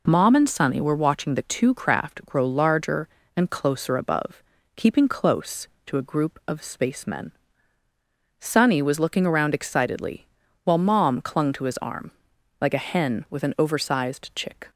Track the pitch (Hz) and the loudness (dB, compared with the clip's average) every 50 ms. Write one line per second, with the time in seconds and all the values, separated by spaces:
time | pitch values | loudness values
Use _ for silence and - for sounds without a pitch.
0 | _ 165 165 175 190 226 254 294 294 277 - - 156 127 - - 143 147 151 151 | _ 4 4 6 6 6 6 6 4 2 2 0 0 0 2 0 0 -2 0 2
1 | 151 143 143 - - 151 135 - - - - - 233 247 254 - - - 120 - | 2 0 0 0 -2 -2 -2 -2 -2 -4 -2 2 2 2 2 2 0 0 0 0
2 | - - _ - - - - 143 127 131 131 139 156 160 156 160 156 - 151 151 | 0 -6 _ -18 -18 -6 -2 -2 -2 0 0 2 2 2 2 0 -2 -2 -4 -4
3 | 156 _ _ _ _ _ _ 180 180 - - - - 143 135 - - - 127 127 | -6 _ _ _ _ _ _ -2 -2 -2 -2 -2 -2 -2 -2 -2 -4 -4 -4 -2
4 | - - 80 - - - - - _ _ _ _ _ _ _ - - 220 - 294 | -2 -2 -2 -2 -4 -8 -12 -16 _ _ _ _ _ _ _ 2 2 2 4 4
5 | 285 262 - - - 170 113 78 - - - - - _ _ _ _ - - 139 | 2 2 0 0 2 2 2 2 -2 -10 -12 -12 -12 _ _ _ _ -4 -4 -4
6 | 131 - - 151 151 160 _ - _ - 160 151 - - - _ 131 131 - - | -4 -2 -2 -2 -2 -2 _ -10 _ -8 -8 -8 -8 -16 -4 _ -4 -4 -4 -8
7 | - - 80 69 - - _ _ _ _ _ _ _ _ _ _ _ _ _ _ | -8 -8 -8 -8 -10 -14 _ _ _ _ _ _ _ _ _ _ _ _ _ _
8 | _ _ _ _ _ _ _ _ - - - 226 240 254 190 143 143 143 143 - | _ _ _ _ _ _ _ _ -12 2 4 6 6 6 4 2 2 0 0 0
9 | 156 165 - 196 185 175 160 156 151 151 143 139 - - - 139 127 - - - | 0 0 2 0 2 2 2 2 2 0 0 -2 -4 -2 0 0 0 0 -2 -6
10 | 87 85 - - _ _ _ _ _ _ _ _ _ 180 170 170 180 202 214 214 | -6 -8 -10 -10 _ _ _ _ _ _ _ _ _ 0 2 2 2 2 4 4
11 | 180 143 123 127 - - - 165 151 139 139 - 135 131 127 - - 120 - - | 4 2 0 -2 -6 -4 -2 0 0 0 -2 -4 -6 -6 -6 -6 -8 -8 -8 -10
12 | - - _ _ _ _ _ _ _ _ _ _ 139 143 139 135 - - - 180 | -12 -16 _ _ _ _ _ _ _ _ _ _ -2 -2 -2 -2 -4 -2 -2 0
13 | 156 131 117 - - _ - 139 - 143 123 - 156 151 151 143 - - 143 131 | 0 0 -2 -4 -6 _ -8 -4 -4 -4 0 0 0 0 0 -4 -2 -2 -2 -2
14 | 127 127 135 - - - _ - - - - _ - - _ | -2 -4 -6 -10 -16 -12 _ -10 -10 -10 -12 _ -20 -20 _